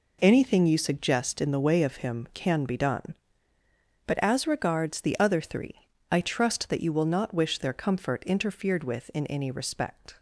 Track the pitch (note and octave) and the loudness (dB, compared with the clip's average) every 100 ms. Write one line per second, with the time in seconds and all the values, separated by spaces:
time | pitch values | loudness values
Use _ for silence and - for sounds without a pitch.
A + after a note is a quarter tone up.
0 | _ _ F#3 B3+ C4 F#3 E3+ D#3 - C#3+ | _ _ 6 6 6 4 4 4 0 -2
1 | - B2+ C3 - D3 C#3 D3 F3 C#3+ - | 0 0 0 -4 -2 2 2 4 2 -2
2 | B2+ A#2 - - F#3+ D#3+ B2+ B2 C#3 A#2+ | -6 -6 -8 -4 0 2 0 0 0 -2
3 | - - _ _ _ _ _ _ _ _ | -8 -18 _ _ _ _ _ _ _ _
4 | - D#3+ G3 C4 D#4 D4+ F3 D#3+ D#3+ - | -4 0 2 0 0 0 0 0 -2 -2
5 | D#3+ - G#3 E3+ - - - - _ _ | -4 2 2 2 -2 -8 -10 -14 _ _
6 | _ F3+ - - A#3 - - - E3 D3+ | _ -2 -2 -2 -2 -2 -4 -2 -2 0
7 | D#3 F3 G#3+ E3+ D#3+ - C3+ B2+ - F#3 | 0 0 -2 -2 -2 -2 -4 -4 -2 -2
8 | - B2 - G3 G#3+ - F#3+ F3+ C3+ A#2 | -2 -6 -2 -2 -2 -4 -2 -2 -2 -6
9 | - D3+ D3 C#3+ C3+ C3+ B2+ - C3 _ | -6 -6 -4 -4 -4 -6 -8 -6 -6 _
10 | - - | -20 -20